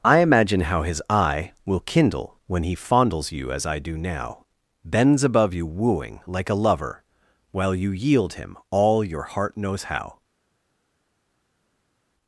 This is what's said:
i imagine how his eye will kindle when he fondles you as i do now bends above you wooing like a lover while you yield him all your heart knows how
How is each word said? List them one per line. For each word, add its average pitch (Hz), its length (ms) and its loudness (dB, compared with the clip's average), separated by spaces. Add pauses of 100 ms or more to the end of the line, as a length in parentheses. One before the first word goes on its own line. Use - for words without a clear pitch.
i 139 160 6
imagine 113 420 4
how 82 200 -2
his 78 300 -4
eye 82 400 0 (120)
will 95 160 -2
kindle 104 680 0
when 90 160 0
he 90 100 -2
fondles 98 580 0
you 65 200 -6
as 71 160 -6
i 76 100 -4
do 80 220 -8
now 76 460 -8 (380)
bends 127 400 4
above 113 300 2
you 85 140 -4
wooing 80 600 -2
like 92 220 -6
a 104 120 0
lover 80 440 0 (480)
while 95 200 0
you 95 200 -2
yield 113 400 0
him 92 240 -14 (140)
all 107 340 2
your 80 180 -6
heart - 340 -6
knows 98 280 -4
how - 340 -8 (2000)